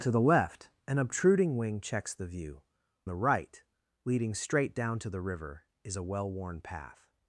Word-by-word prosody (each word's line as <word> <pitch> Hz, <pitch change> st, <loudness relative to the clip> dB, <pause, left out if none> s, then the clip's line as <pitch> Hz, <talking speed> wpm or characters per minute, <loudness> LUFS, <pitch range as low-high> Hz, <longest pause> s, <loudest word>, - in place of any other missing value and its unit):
To 130 Hz, -, 0 dB
the 120 Hz, -1 st, +4 dB
left, 155 Hz, +8 st, +4 dB, 0.2 s
an 135 Hz, 0 st, 0 dB
obtruding 170 Hz, +4 st, +5 dB
wing 110 Hz, -2 st, -2 dB
checks 105 Hz, +1 st, -4 dB
the 95 Hz, -, -8 dB
view; 80 Hz, -5 st, -11 dB, 0.4 s
the 90 Hz, -2 st, -6 dB
right, -, -, +1 dB, 0.4 s
leading 120 Hz, -3 st, 0 dB
straight 140 Hz, +7 st, +1 dB
down 115 Hz, -2 st, -1 dB
to 110 Hz, -, -7 dB
the 95 Hz, -2 st, -6 dB
river, 80 Hz, -4 st, -7 dB, 0.2 s
is 100 Hz, -2 st, -5 dB
a 95 Hz, -, -5 dB
well 100 Hz, +2 st, -3 dB
worn 90 Hz, -3 st, -8 dB
path. -, -, -13 dB
105 Hz, 180 wpm, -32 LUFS, 90-125 Hz, 0.4 s, obtruding